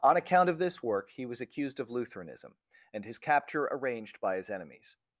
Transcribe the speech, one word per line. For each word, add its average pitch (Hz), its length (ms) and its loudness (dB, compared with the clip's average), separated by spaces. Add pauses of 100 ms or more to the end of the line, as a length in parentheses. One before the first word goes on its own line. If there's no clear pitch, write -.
On 156 140 8
account 180 320 6
of 165 80 0
this 175 240 -2
work 104 300 -2
he 127 160 -8
was 120 140 -8
accused 135 380 -6
of 117 120 -6
Lutheranism, 98 640 -8 (340)
and 104 140 -8
his 117 140 -10
capture 147 520 0
arranged 123 480 -6
by 95 180 0
his 95 120 -6
enemies. 87 460 -10 (240)